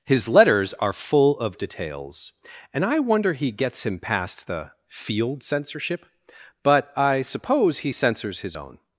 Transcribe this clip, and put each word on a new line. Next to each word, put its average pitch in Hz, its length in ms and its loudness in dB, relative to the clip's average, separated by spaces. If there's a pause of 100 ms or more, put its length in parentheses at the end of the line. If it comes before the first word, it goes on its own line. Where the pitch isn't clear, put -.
His 131 240 2
letters 113 480 6
are 101 180 0
full 143 460 2
of 110 180 -4
details, 71 760 -10 (400)
and 139 100 -2
I 269 160 0
wonder 214 340 0
he 131 180 -2
gets 123 340 -4
him 98 140 -2
past - 480 -4
the 78 260 -8 (160)
Field 120 560 -4
Censorship, 147 640 -6 (580)
but 143 320 4
I 135 260 2
suppose 214 580 0
he 139 120 -4
censors 113 500 -2
his 85 160 -8
own. 71 260 -14 (200)